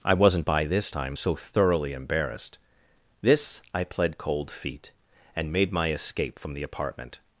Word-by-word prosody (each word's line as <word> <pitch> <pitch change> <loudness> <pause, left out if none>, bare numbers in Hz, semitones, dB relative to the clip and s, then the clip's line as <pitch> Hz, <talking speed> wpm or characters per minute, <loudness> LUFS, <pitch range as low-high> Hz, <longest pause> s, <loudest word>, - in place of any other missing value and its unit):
I 95 - +5
wasn't 95 -4 +6
by 75 -1 +3
this 100 +5 +1
time 70 -1 -4
so - - 0
thoroughly 85 -7 +2
embarrassed 65 -1 -3 0.6
this - - +4
I - - 0
pled - - -1
cold 75 -1 -3
feet, - - -9 0.4
and 80 -2 -3
made 95 +1 +3
my 85 -2 +1
escape 75 - -1
from 75 - -9
the 70 - -7
apartment. 65 -3 -7
75 Hz, 160 wpm, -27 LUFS, 70-90 Hz, 0.6 s, wasn't